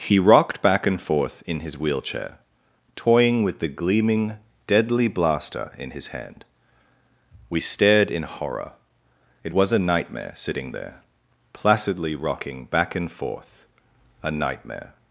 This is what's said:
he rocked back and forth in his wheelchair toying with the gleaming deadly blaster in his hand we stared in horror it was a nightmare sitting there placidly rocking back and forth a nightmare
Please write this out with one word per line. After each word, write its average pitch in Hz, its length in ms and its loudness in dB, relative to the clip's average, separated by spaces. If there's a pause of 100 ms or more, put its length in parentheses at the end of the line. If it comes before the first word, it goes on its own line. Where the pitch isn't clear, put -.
he 101 140 4
rocked 107 460 6
back 98 240 4
and 92 120 0
forth 71 460 -2
in 82 140 -4
his 76 180 -8
wheelchair 67 640 -6 (560)
toying 120 480 2
with 95 160 -2
the 82 80 -2
gleaming 110 680 0 (320)
deadly 117 420 2
blaster 78 680 -2
in 65 140 -12
his 69 160 -12
hand 55 360 -14 (1080)
we 85 80 0
stared 104 500 4
in 82 140 -4
horror 65 480 -8 (720)
it 82 120 -8
was 98 200 4
a 110 60 4
nightmare 85 560 -2
sitting 65 380 -6
there 50 280 -12 (540)
placidly 90 600 0
rocking 67 500 -6
back 82 300 -2
and 87 160 -4
forth - 540 -10 (580)
a 78 80 -2
nightmare 67 600 -6 (180)